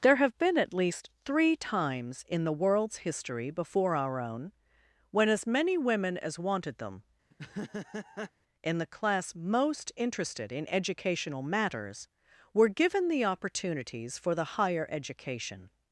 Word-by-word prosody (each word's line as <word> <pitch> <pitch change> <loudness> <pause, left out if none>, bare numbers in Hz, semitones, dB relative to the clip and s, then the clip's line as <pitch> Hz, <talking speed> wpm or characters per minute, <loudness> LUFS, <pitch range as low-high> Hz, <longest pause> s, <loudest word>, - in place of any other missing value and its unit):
There 270 +2 +10
have 275 -4 +4
been 345 -1 +4
at 300 - +3
least 180 -1 0
three 320 +3 +5
times 130 - -3
in 170 -2 -1
the 160 - +1
world's 195 +7 +2
history 130 -6 -5
before 175 +2 +1
our 135 -2 -1
own 120 - -7 0.6
when 215 +1 +5
as 215 -2 +3
many 305 +10 +3
women 215 - +1
as 155 +1 -6
wanted 180 - -2
them, 100 -3 -10 1.6
in 165 +1 0
the 165 - -1
class 200 -3 -1
most 240 - 0
interested 225 - -3
in 150 +4 -5
educational 175 -6 -1
matters, 145 - -2 0.5
were 220 +2 +8
given 355 - +3
the 300 -7 +2
opportunities 170 - -3
for 175 -2 0
the 165 - 0
higher 175 -1 0
education. 125 -9 -7
180 Hz, 140 wpm, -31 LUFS, 145-220 Hz, 1.6 s, There